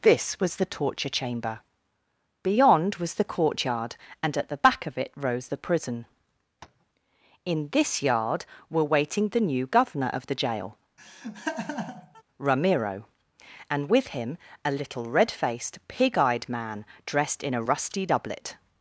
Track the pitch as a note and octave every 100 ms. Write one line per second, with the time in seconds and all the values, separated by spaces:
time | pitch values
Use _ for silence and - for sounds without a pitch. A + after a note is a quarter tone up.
0 | A3+ C#3+ - - F3+ - F#3 - C#3+ -
1 | C3+ - B2 A#2+ A2+ A2 _ _ _ _
2 | _ _ _ _ F#3 G#3 C4+ E3 F#3 G3+
3 | E3+ - D#3 - D#3 - C3+ A#2 A#2+ -
4 | - - D#3+ C#3+ - D3 B3+ B3 D#3 B2+
5 | C3 - C#3 B2 - C#3 - E3+ - A#2+
6 | A#2 _ _ _ _ _ - _ _ _
7 | _ _ _ _ F3+ D#3+ D3+ C#4 D4 -
8 | C#3 A#2 A2+ D#3+ - - _ D#3+ D3+ D3+
9 | D3+ - G#3 A#3 G3+ B2+ C3 - - -
10 | B2+ C3 - C3+ B2+ A2 F#2 - _ _
11 | - - A#3+ - D4+ D#4+ F3+ C#4+ E3 -
12 | - - _ _ C#3 C3 F#3 D#3 G#2+ G2
13 | - _ _ _ - - - C#3+ C#3+ A#3+
14 | - C#3 A#2 E3+ - - D3 C#3 C#3 C3
15 | A#2 C#3 A3+ - C3+ A#2+ - - - -
16 | B3+ F#3+ C3 A#2+ - A#2+ A2+ G#2+ G#2 -
17 | - C#3+ D3 - C#3+ B2+ A2+ D3 - G3+
18 | F#3 C3+ - - - - _ _